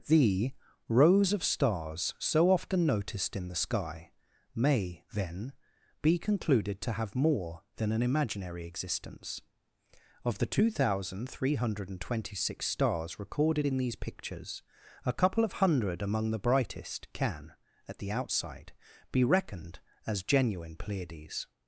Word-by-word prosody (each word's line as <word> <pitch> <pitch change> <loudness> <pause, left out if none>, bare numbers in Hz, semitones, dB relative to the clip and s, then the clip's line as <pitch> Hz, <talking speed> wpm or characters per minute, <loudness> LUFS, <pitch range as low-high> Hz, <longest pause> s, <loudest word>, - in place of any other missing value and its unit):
The 130 -5 +4 0.3
"rows 175 - +7
of 205 -4 0
stars," 90 - +1
so 165 +3 +4
often 185 -2 +3
noticed 100 -6 -1
in 90 -2 -5
the 90 - -1
sky, 85 +1 -3 0.4
may, 115 - +1
then, 100 +5 -4 0.5
be 160 +3 +5
concluded 130 - +1
to 115 - -2
have 110 -2 -4
more 115 - +1
than 110 -1 -1
an 110 +1 +1
imaginary 105 - -1
existence. 90 +1 -5 0.8
Of 120 -5 -1
the - - +1
two 225 +2 +3
thousand 105 - -1
three 130 +2 0
hundred 105 -7 -3
twenty 105 -5 -3
six - - -2
stars 85 +2 0
recorded 150 - +1
in 135 -2 +1
these 125 -2 -1
pictures, - - -8 0.4
a 125 - +1
couple 190 - +3
of 220 - -2
hundred 125 - +2
among 110 +2 0
the 110 0 -3
brightest 130 -1 0
can, - - -4 0.3
at - - -10
the 100 +1 -4
outside, 125 +3 -2 0.4
be 125 -1 +4
reckoned 95 - 0 0.3
as 105 -4 -1
genuine 95 - +1
Pleiades. 85 -7 -7
110 Hz, 140 wpm, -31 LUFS, 95-140 Hz, 0.8 s, rows